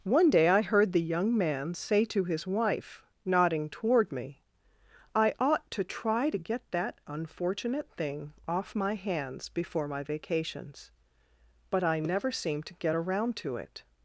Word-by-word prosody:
One 295 - +6
day 160 - +7
I 200 +4 +6
heard 205 -2 +4
the 175 - +5
young 170 +8 +1
man 155 -3 0
say 210 +4 +2
to 205 -3 0
his 170 0 -3
wife, 215 +2 -1 0.2
nodding 175 -4 +3
toward 225 - +2
me: 130 +2 -8 0.7
"I 220 0 +4
ought 290 +5 +2
to 195 - -1
try 230 +9 0
to - - -1
get 225 +8 -4
that 175 0 -2
unfortunate 180 - -4
thing 150 -2 -5 0.2
off 180 +6 -3
my 200 -1 0
hands 180 -10 -4
before 170 -3 -3
my 140 0 -5
vacations, 150 - -5 0.8
but 185 -1 +2
I 160 -2 +2
never 190 +11 0
seem 155 -11 -2
to 175 - -13
get 160 -2 0
around 195 +7 -1
to 125 - -4
it." - - -10
180 Hz, 160 wpm, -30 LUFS, 160-215 Hz, 0.8 s, day